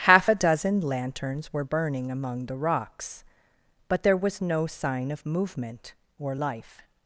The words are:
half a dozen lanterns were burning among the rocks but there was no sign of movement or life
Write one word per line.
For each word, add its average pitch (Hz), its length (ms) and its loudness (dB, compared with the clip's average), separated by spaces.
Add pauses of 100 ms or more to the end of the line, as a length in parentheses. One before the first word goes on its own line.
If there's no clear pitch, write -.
half 185 260 8
a 220 60 6
dozen 190 440 2
lanterns 135 720 -4
were 143 140 -4
burning 139 440 -2
among 127 380 -4
the 131 100 -8
rocks 143 680 -4 (640)
but 180 160 -2
there 196 120 6
was 190 240 -2
no 165 240 0
sign 131 460 -4
of 151 160 -8
movement 151 680 -6 (260)
or 135 160 -4
life 135 480 -6 (240)